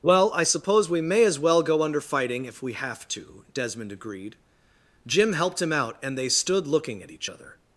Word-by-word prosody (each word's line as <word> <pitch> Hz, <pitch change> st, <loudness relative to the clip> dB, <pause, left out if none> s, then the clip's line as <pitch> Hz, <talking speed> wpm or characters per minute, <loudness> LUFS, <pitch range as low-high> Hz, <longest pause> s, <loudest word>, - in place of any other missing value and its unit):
"Well, 185 Hz, +3 st, +5 dB
I 170 Hz, -, +2 dB
suppose 195 Hz, +6 st, +3 dB
we 170 Hz, -1 st, 0 dB
may 190 Hz, +8 st, +4 dB
as 200 Hz, -9 st, +3 dB
well 165 Hz, +3 st, +4 dB
go 160 Hz, -1 st, +1 dB
under 150 Hz, -1 st, -2 dB
fighting 125 Hz, -3 st, -3 dB
if 115 Hz, 0 st, -15 dB
we 125 Hz, -2 st, -6 dB
have -, -, -8 dB
to," -, -, -10 dB
Desmond 110 Hz, -3 st, -6 dB
agreed. 100 Hz, 0 st, -13 dB, 0.7 s
Jim 205 Hz, -, +3 dB
helped 180 Hz, +2 st, -1 dB
him 165 Hz, -2 st, -1 dB
out, 135 Hz, -7 st, -1 dB
and 135 Hz, 0 st, -6 dB
they 130 Hz, -1 st, -3 dB
stood 180 Hz, +6 st, +2 dB
looking 140 Hz, -, -2 dB
at -, -, -20 dB
each -, -, -8 dB
other. -, -, -17 dB
155 Hz, 210 wpm, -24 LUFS, 125-175 Hz, 0.7 s, Well